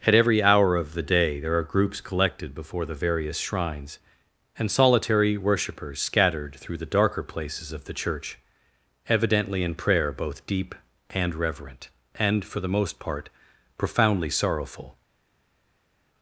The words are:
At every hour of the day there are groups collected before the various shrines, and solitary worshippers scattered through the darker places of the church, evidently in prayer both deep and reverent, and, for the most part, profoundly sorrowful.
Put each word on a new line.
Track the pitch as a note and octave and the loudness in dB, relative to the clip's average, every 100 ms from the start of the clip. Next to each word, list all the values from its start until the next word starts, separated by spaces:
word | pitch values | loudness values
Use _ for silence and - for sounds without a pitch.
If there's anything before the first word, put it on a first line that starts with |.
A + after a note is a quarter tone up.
At | - | 6
every | G#2+ A#2 G#2+ | 6 6 4
hour | G2+ G#2 F#2+ | 6 6 6
of | F2 D#2 | 2 -2
the | E2 | -6
day | D2+ F2+ E2 D2 | 2 2 2 0
there | D#2+ | -2
are | E2+ | -2
groups | D#2 G2 G2+ - | 0 0 0 -2
collected | - F#2 F#2+ - D2+ | -6 0 0 -2 -10
before | D2+ D#2 F2 D#2+ | -10 -8 -6 -6
the | |
various | D2 E2+ E2 D2+ D2+ | -4 -2 -2 -4 -6
shrines, | - G2 E2+ D2 C#2+ - _ _ _ _ _ - | -4 -2 -2 -4 -12 -16 _ _ _ _ _ -6
and | A2 | -2
solitary | - C3 B2 - G#2+ G#2 G#2 | 4 6 4 2 2 2 2
worshippers | F#2+ G2 - E2 D2 C#2+ | 2 0 0 -8 -10 -8
scattered | - G#2+ F#2+ D#2+ C#2+ - | 0 4 4 2 -8 -12
through | - E2+ | -8 -8
the | D#2 | 0
darker | G2 G#2+ - | 2 2 0
places | C#2+ E2+ D2+ - C#2+ | -6 -8 -8 -8 -10
of | D2+ | -12
the | - | -10
church, | - F2 D2+ - - _ _ _ _ _ _ - | -6 -4 -4 -8 -16 _ _ _ _ _ _ -2
evidently | A2+ G#2+ G#2+ G2 F#2+ | 0 4 2 0 -2
in | F2 | -2
prayer | E2 - F2+ D2 | -2 2 2 2
both | C#2 D#2 C#2+ - | -2 -6 -6 -4
deep | F#2+ F#2 - _ _ _ | -4 -4 -12 _ _ _
and | G2 F2 | -4 -2
reverent, | D#2+ E2 D2+ C#2 C2+ - _ _ - | -2 -4 -4 -12 -16 -20 _ _ -4
and, | G#2 G#2 - | 0 0 -2
for | G#2 | -4
the | F#2 | -2
most | G2+ G2 - | 0 -2 -4
part, | - D2 - _ _ _ _ - | -6 -6 -8 _ _ _ _ -4
profoundly | F#2+ - A2 G2 D#2+ | -2 2 4 2 0
sorrowful. | - G2 D#2+ C#2+ - C2 _ _ _ _ _ _ _ _ _ _ _ _ _ | 0 0 -2 -4 -10 -16 _ _ _ _ _ _ _ _ _ _ _ _ _